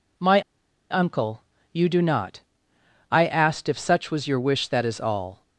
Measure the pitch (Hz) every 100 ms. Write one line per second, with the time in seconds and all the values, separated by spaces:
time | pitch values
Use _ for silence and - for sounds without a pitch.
0 | _ _ 180 202 - _ _ _ _ 185
1 | 175 - 110 110 _ _ _ 165 175 175
2 | 170 135 92 - _ _ _ _ _ _
3 | _ 156 165 156 156 151 - 139 - 175
4 | - 156 143 135 131 139 - 123 117 107
5 | 110 104 92 98 _